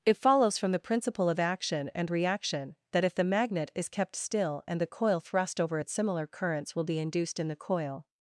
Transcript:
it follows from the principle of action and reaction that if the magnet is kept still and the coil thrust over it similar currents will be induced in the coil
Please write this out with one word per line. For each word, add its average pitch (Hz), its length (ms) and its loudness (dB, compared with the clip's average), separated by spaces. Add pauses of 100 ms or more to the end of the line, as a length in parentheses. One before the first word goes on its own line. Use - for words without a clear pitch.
it 214 140 6
follows 262 400 6
from 190 140 0
the 180 80 2
principle 220 500 0
of 165 100 0
action 170 540 -2
and 175 160 -2
reaction 170 680 -2 (160)
that 175 140 4
if 175 80 2
the 185 100 0
magnet 196 520 0
is 180 120 -4
kept - 280 -4
still 165 520 -2
and 170 140 -2
the 165 60 0
coil 208 320 0
thrust 185 420 -2
over 160 180 0
it 151 120 -4
similar 185 360 -2
currents 165 480 -4
will 165 100 0
be 160 140 -2
induced 160 400 -2
in 156 100 -2
the 156 80 -4
coil 151 500 -4 (180)